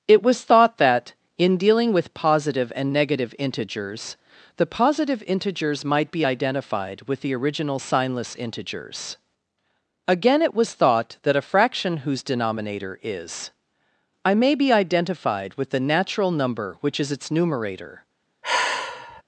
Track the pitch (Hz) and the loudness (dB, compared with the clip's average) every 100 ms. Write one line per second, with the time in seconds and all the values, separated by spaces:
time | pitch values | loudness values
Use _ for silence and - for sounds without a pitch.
0 | - 208 240 233 - 226 233 - 135 123 | 6 6 6 0 4 6 6 6 4 4
1 | - _ _ - 180 185 202 220 233 185 | -2 _ _ 0 2 4 4 4 4 0
2 | - - 160 156 147 135 120 131 139 143 | -2 -2 2 2 2 -2 -4 -4 -2 0
3 | 143 139 117 - 139 127 104 110 101 104 | 0 0 -4 -4 -6 -4 -6 -6 -8 -10
4 | - - _ - _ - 170 - 247 302 | -14 -16 _ -20 _ -4 -4 2 0 2
5 | 285 247 - 190 202 165 151 143 147 147 | -2 -4 -4 -4 -4 -4 -4 -4 -2 -2
6 | 151 165 143 127 135 135 - 107 95 98 | -2 -2 -2 -2 -2 -4 -4 -6 -6 -10
7 | 113 135 143 127 143 147 147 135 - 139 | -8 -6 -4 -2 -4 -4 -4 -6 0 0
8 | 131 123 113 - 120 107 95 95 58 - | 0 -4 -8 -8 -10 -10 -10 -12 -12 -14
9 | - - _ _ _ _ _ _ _ _ | -14 -16 _ _ _ _ _ _ _ _
10 | - 180 220 294 320 214 233 - 151 113 | -2 2 4 4 2 0 -2 2 4 4
11 | - - 147 139 - 196 247 - 185 165 | -2 -4 0 0 2 2 2 0 -4 -4
12 | 135 131 - 123 113 110 104 101 95 90 | -4 -6 -4 -2 -2 -4 -6 -8 -10 -10
13 | 117 95 82 - - _ _ _ _ _ | -8 -8 -10 -14 -16 _ _ _ _ _
14 | _ _ 185 208 254 285 269 220 175 175 | _ _ 2 4 4 2 4 4 4 0
15 | 170 175 131 101 98 - 135 135 135 160 | 0 -2 -2 -2 -6 -6 -4 -2 0 0
16 | 190 - 190 160 127 117 98 85 147 - | 0 -2 0 0 -2 -2 -8 -4 -4 -2
17 | 143 139 - 156 175 135 104 92 85 - | -4 -6 -4 0 0 -2 -6 -8 -14 -18
18 | _ _ _ _ - - - - - - | _ _ _ _ -4 -2 -2 -6 -10 -14
19 | - - | -18 -20